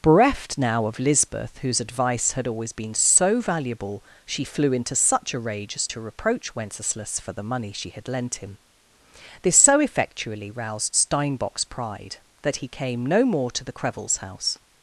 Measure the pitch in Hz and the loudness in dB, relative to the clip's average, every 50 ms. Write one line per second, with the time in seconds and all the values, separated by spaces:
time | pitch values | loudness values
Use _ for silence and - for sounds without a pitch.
0 | - 160 156 190 247 277 262 - - - - - 131 117 113 117 110 107 110 - | 8 8 8 8 8 6 4 -2 -6 -8 -2 0 0 0 2 0 0 -2 -2 0
1 | 127 143 151 - - - - 107 113 117 - - - 131 117 - 117 107 123 - | 2 2 4 4 2 0 -2 -8 -8 -8 -10 -6 -4 -2 -2 -2 -4 -4 -2 0
2 | 127 123 123 117 - - - 135 120 127 113 113 113 113 - - 110 110 107 - | 0 0 0 0 -2 -2 -2 -2 -4 -4 -4 -4 -6 -8 -8 -10 -10 -4 0 2
3 | - - - - 185 190 220 247 226 - 170 165 139 123 113 - - 101 101 98 | 4 6 6 6 6 6 2 2 0 -2 -2 -2 -2 -4 -4 -4 -6 -6 -6 -8
4 | - - - - _ - - - 135 - - - 147 139 127 123 120 - 135 - | -10 -18 -20 -20 _ -8 -6 -6 -6 -4 0 2 2 4 4 2 0 -2 0 2
5 | - - 262 254 - - - 123 113 117 107 104 104 104 - - - - - 117 | 2 4 2 2 0 -4 -6 -6 -6 -6 -6 -6 -8 -8 -6 -6 -4 -4 -6 -8
6 | 113 110 - - - 220 240 - - - - 120 110 101 - - 107 - - 110 | -10 -10 -12 -2 0 0 0 0 -4 -10 -8 -8 -8 -8 -8 -8 -6 -6 -6 -6
7 | 104 - - - - - 95 - 104 110 127 123 113 101 95 - - 90 - 110 | -6 -6 -8 -8 -8 -8 -10 -8 -6 -4 -4 -4 -4 -6 -8 -10 -10 -10 -12 -10
8 | - - 127 127 123 120 - - - 98 98 - _ _ _ _ _ _ _ _ | -8 -6 -4 -4 -4 -6 -6 -8 -10 -14 -16 -18 _ _ _ _ _ _ _ _
9 | _ _ - - - - - - - 185 165 - - 285 277 294 302 - - - | _ _ -20 -20 -20 -20 -20 -2 0 4 8 8 8 10 8 6 4 2 0 -2
10 | - - _ - - 117 107 104 104 104 113 123 113 110 107 107 - - - - | -2 -2 _ -10 -8 -8 -8 -8 -10 -10 -8 -8 -8 -6 -6 -6 -6 -2 0 0
11 | - _ 165 143 147 143 139 120 107 98 _ - - _ - - 120 110 101 95 | 0 _ 2 0 2 0 0 -2 -2 -4 _ -6 -8 _ -6 -8 -6 -6 -8 -10
12 | 101 98 - - _ _ _ _ - 147 139 - 143 123 - - 143 127 123 120 | -12 -14 -16 -18 _ _ _ _ -2 -2 -2 -2 -8 -10 -8 -6 -4 -4 -2 -2
13 | 120 135 170 220 269 262 196 147 127 123 - - 131 131 - - - 127 - 104 | 0 2 4 4 4 4 2 0 -2 -2 -4 -6 -8 -8 -10 -4 -4 -4 -4 -4
14 | 104 - - - - 95 101 - - - - - _ _ _ _ | -4 -4 -4 -4 -4 -12 -10 -6 -4 -6 -6 -6 _ _ _ _